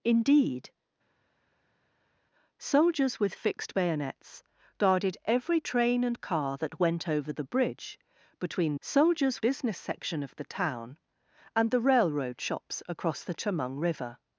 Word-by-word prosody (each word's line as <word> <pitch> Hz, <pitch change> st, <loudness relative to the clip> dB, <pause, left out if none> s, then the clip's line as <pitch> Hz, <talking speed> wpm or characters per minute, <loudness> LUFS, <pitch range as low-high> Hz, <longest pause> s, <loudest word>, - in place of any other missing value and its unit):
Indeed, 230 Hz, -, +4 dB, 1.9 s
soldiers 285 Hz, -5 st, +3 dB
with 200 Hz, -2 st, +1 dB
fixed -, -, -4 dB
bayonets 160 Hz, -7 st, -3 dB, 0.4 s
guarded 190 Hz, -2 st, +3 dB
every 285 Hz, +9 st, +2 dB
train 245 Hz, -2 st, +2 dB
and 240 Hz, -1 st, -1 dB
car 145 Hz, -6 st, -2 dB
that 155 Hz, +4 st, -6 dB
went 170 Hz, 0 st, +1 dB
over 150 Hz, -1 st, -1 dB
the 150 Hz, -, -6 dB
bridge 255 Hz, -, -2 dB, 0.4 s
between 160 Hz, -6 st, -1 dB
soldiers 285 Hz, -4 st, +3 dB
business 235 Hz, -3 st, 0 dB
section 155 Hz, -4 st, -5 dB
of 140 Hz, -, -9 dB
the 150 Hz, -, -8 dB
town 140 Hz, -8 st, -4 dB, 0.6 s
and 225 Hz, +1 st, +3 dB
the 250 Hz, -, +4 dB
railroad 160 Hz, -, +2 dB
shops -, -, -4 dB
across 170 Hz, -1 st, -3 dB
the 175 Hz, -, -5 dB
Chemung 145 Hz, -8 st, -3 dB
River. 135 Hz, -8 st, -3 dB
185 Hz, 125 wpm, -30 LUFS, 150-245 Hz, 1.9 s, Indeed